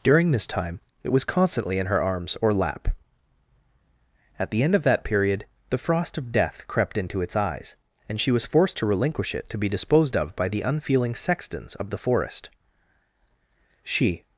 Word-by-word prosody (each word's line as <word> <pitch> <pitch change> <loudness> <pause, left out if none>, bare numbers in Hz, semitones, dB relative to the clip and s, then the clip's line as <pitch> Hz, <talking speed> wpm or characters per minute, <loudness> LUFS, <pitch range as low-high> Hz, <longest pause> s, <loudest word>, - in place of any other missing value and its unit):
During 160 +6 +6
this 110 -9 +2
time 85 -2 -4 0.2
it - - -4
was 130 +1 +4
constantly 125 - +1
in 95 -1 -1
her 100 -1 +2
arms 90 -2 -2
or 110 -1 +4
lap. 95 -2 -2 1.5
At - - -3
the 110 +3 +2
end 170 +8 +4
of 200 - +2
that 135 - +3
period, 100 -1 +1 0.2
the 130 - 0
frost 165 +6 0
of 125 -6 -6
death 120 - 0
crept - - -1
into 95 -1 -3
its 90 - -2
eyes, 100 -9 -2 0.3
and 105 +1 -5
she 120 +5 +3
was 120 -2 +3
forced 170 +4 +4
to - - 0
relinquish 105 +10 0
it - - -7
to 110 - -6
be 105 0 -1
disposed 135 +10 +3
of 75 +5 -3
by 90 +1 -1
the 105 +1 -3
unfeeling 130 -4 0
sextons 175 +6 -2
of - - -8
the - - -3
forest. - - -1 1.3
She 85 -1 0
110 Hz, 185 wpm, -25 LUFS, 95-145 Hz, 1.5 s, During